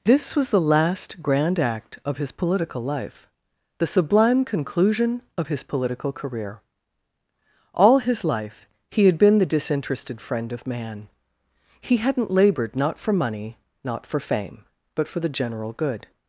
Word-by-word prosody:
This 265 - +3
was 280 -4 +1
the 200 -6 +3
last 160 +3 +1
grand 155 +5 +1
act 115 -6 -3
of 145 -2 -2
his 140 -2 -5
political 170 -8 -2
life 140 +2 -6 0.5
the 165 - +2
sublime 220 - +4
conclusion 215 - 0 0.2
of 165 -5 -3
his 145 -4 -3
political 130 0 -3
career. 110 -7 -8 1.1
All 220 +9 +8
his 240 -4 -1
life 110 -9 -4 0.2
he 210 - +3
had 185 -4 +6
been 205 +2 +7
the 190 - +4
disinterested 140 -6 -3
friend 120 -1 -5
of 120 - -11
man. 115 -4 -8 0.7
He 245 - +2
hadn't 245 -2 0
labored 185 - +3
not 140 +4 -1
for 215 - -2
money, 110 - -2 0.3
not - - -6
for - - -3
fame, - - -5 0.3
but 155 -1 -1
for 175 - -6
the 165 - -1
general 115 -5 -5
good. 130 -6 -4
155 Hz, 155 wpm, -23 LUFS, 125-200 Hz, 1.1 s, All